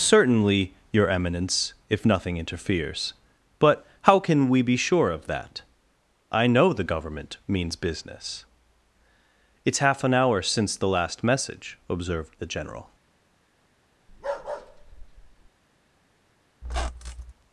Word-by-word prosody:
"Certainly, 105 - +5 0.2
your 105 -2 +4
Eminence, 90 -1 -1
if - - 0
nothing 90 -2 +1
interferes; 80 - -4 0.5
but 150 -1 +5 0.2
how 200 -1 +9
can 160 -8 +2
we 130 0 +4
be 125 0 +1
sure 175 +6 +3
of 80 -3 -7
that? - - -8 0.7
I 115 +2 +3
know 175 +10 +6
the - - -4
Government 75 -2 -7
means 90 -4 -2
business." - - -8 1.2
"It's - - +2
half 140 -1 +2
an 130 -1 +3
hour 125 0 +3
since 105 -4 0
the 100 - -2
last 90 0 -1
message," 130 +3 -2
observed 90 -2 -6
the - - -8
General. - - -9
105 Hz, 105 wpm, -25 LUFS, 90-130 Hz, 1.2 s, how